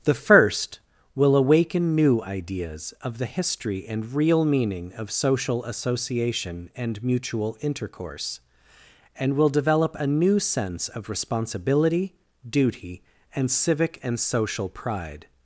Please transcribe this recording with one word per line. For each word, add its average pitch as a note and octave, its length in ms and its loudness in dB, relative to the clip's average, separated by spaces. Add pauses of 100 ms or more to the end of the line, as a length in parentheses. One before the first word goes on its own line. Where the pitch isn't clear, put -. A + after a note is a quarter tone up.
The D3 120 4
first - 640 4 (340)
will C#3 220 4
awaken D#3+ 580 4
new C#3+ 300 4
ideas F2+ 680 -6 (120)
of A#2 160 -6
the B2 80 -4
history G#2+ 600 -4
and A2+ 260 -6
real D#3+ 300 4
meaning G#2 540 0
of A2 140 -8
social B2+ 540 0
association A#2 1080 -4
and A#2 280 -6
mutual A#2+ 580 -2
intercourse, F#2+ 800 -6 (800)
and C3+ 160 0
will D3+ 140 4
develop D#3 460 2
a D3 120 -2
new E3+ 320 2
sense F#2+ 500 -4
of A2 180 -10
responsibility, C3+ 1080 -2 (340)
duty, A2 540 0 (320)
and C3 160 0
civic D#3+ 500 0
and A#2+ 180 -4
social G#2+ 500 -2
pride. E2+ 580 -8 (180)